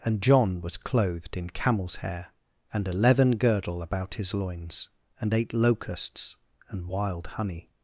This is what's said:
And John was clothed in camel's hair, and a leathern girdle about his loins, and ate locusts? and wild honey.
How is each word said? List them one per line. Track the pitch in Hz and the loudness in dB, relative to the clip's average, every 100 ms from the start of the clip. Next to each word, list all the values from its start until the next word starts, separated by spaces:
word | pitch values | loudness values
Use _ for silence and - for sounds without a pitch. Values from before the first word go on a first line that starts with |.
And | 117 110 | -2 0
John | 120 135 104 90 | 6 6 4 -2
was | 85 - | -4 -6
clothed | - 123 98 85 - 92 | 0 0 0 -2 -8 -8
in | 87 | -6
camel's | - 127 110 90 - | -2 0 0 -2 -6
hair, | 98 87 85 _ _ _ _ | -6 -8 -12 _ _ _ _
and | 107 92 | -4 -2
a | |
leathern | 90 120 127 127 113 | 4 6 6 4 4
girdle | 123 104 90 87 | 2 2 -2 -6
about | 85 95 92 | -4 -4 -4
his | - 98 | -6 -4
loins, | 101 92 87 85 - - _ _ _ | -2 -4 -6 -6 -8 -8 _ _ _
and | 107 | 0
ate | 113 117 | 0 0
locusts? | 117 120 113 - 90 - - - - _ _ _ | 2 4 2 -4 -8 -8 -8 -10 -12 _ _ _
and | 95 90 | -8 -4
wild | 95 101 87 - | -2 -2 -4 -6
honey. | - 104 85 - _ | -4 -4 -6 -12 _